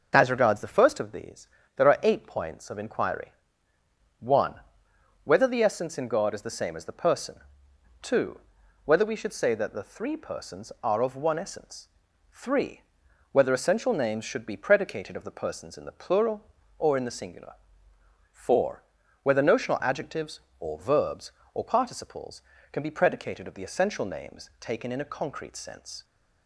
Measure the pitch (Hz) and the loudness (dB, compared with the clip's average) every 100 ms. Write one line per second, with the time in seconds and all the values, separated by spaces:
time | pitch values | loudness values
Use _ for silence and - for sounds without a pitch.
0 | _ 143 127 127 117 107 110 - 269 - | _ 4 6 4 4 4 0 4 4 4
1 | 107 90 - - - _ _ - 135 131 | -10 -10 -14 -18 -20 _ _ 4 6 6
2 | 214 208 - - 82 - - 104 107 - | 4 0 -4 -6 -6 -8 -10 -8 -8 -4
3 | 98 - - _ _ _ _ _ _ _ | -2 -4 -10 _ _ _ _ _ _ _
4 | _ _ 113 135 - - - _ _ _ | _ _ 2 2 2 -4 -20 _ _ _
5 | _ _ - 170 254 247 214 - 165 - | _ _ 2 4 4 2 0 0 -8 -6
6 | 123 113 104 104 113 - 95 80 - - | -2 0 0 -2 -10 -6 -6 -6 -12 -2
7 | 175 139 - - - - _ _ _ - | 0 0 -4 -16 -20 -20 _ _ _ -20
8 | - 226 104 - _ _ _ _ - 165 | -2 0 0 -6 _ _ _ _ 2 4
9 | 214 220 202 - 131 107 107 104 - - | 4 -2 -8 -2 0 0 -2 -6 -12 -8
10 | 233 311 - 92 - 90 110 - 120 107 | -8 -8 -8 -10 -10 -14 -14 -8 -2 0
11 | 127 135 160 156 196 - - - - _ | 0 -2 -2 -2 -6 -14 -18 -20 -20 _
12 | _ _ _ - 226 277 - - _ _ | _ _ _ -16 -2 -2 -2 -8 _ _
13 | _ _ _ 139 131 127 - 220 262 190 | _ _ _ 4 6 2 2 0 0 0
14 | 113 110 - 120 110 98 - 202 190 110 | 0 -2 -6 -10 -8 -10 4 4 4 -6
15 | 92 95 98 - 95 - 82 76 71 _ | -8 -10 -12 -6 -6 -6 -12 -14 -14 _
16 | - 190 226 214 - _ _ _ 156 135 | 0 2 2 -2 -12 _ _ _ 0 2
17 | 123 - 95 82 - - _ _ _ _ | -2 -8 -12 -14 -20 -20 _ _ _ _
18 | _ _ _ _ - 123 76 - _ _ | _ _ _ _ 2 4 2 -6 _ _
19 | _ _ 135 139 147 247 - 151 123 139 | _ _ 2 4 6 4 2 0 0 -2
20 | - 160 156 - _ _ 80 78 95 143 | -6 -8 -8 -12 _ _ -10 -8 2 2
21 | 85 71 - _ _ - - 226 254 - | 2 -6 -14 _ _ -8 0 0 0 -6
22 | - - - - _ _ _ 147 151 151 | -12 -14 -14 -18 _ _ _ -8 -6 2
23 | 175 - - 92 92 98 92 - 196 - | 2 2 -10 -10 -12 -12 -8 -2 -2 0
24 | 107 73 69 - - _ - 113 123 127 | -6 -6 -12 -18 -20 _ -8 -6 -6 -8
25 | 147 - 156 - - - - - - - | -8 -8 -8 -8 -14 -14 -16 -16 -16 -18
26 | _ _ _ _ | _ _ _ _